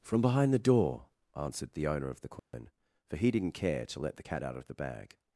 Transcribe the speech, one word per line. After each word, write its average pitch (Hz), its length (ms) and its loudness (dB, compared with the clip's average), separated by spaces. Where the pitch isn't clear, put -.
"From - 180 0
behind 135 340 4
the 127 60 4
door," 104 500 4
answered 71 380 -6
the 76 140 -2
owner 71 220 -2
of 64 120 -10
the - 80 -14
quern, - 440 -14
for - 80 -6
he 113 140 4
didn't 95 200 0
care 73 360 -2
to - 120 -10
let 73 160 -4
the - 80 -18
cat 67 220 -6
out 64 140 -6
of 64 100 -12
the - 80 -14
bag. 58 420 -10